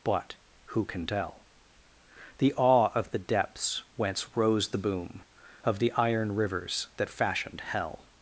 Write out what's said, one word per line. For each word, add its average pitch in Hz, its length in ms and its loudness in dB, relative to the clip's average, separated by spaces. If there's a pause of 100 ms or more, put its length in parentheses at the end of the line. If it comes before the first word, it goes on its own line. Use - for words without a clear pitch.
But 95 320 -2 (300)
who 110 200 -2
can 87 200 -8
tell - 380 -6 (920)
The 135 160 2
awe 127 420 6
of 113 160 -2
the 110 60 -4
depths - 680 -2 (140)
whence 98 400 -4
rose 110 320 4
the 110 80 -4
boom 92 460 -4 (400)
Of 107 160 0
the 117 120 2
iron 110 440 0
rivers 92 520 -4 (100)
that 104 120 -2
fashioned - 520 0
Hell! - 440 -4 (160)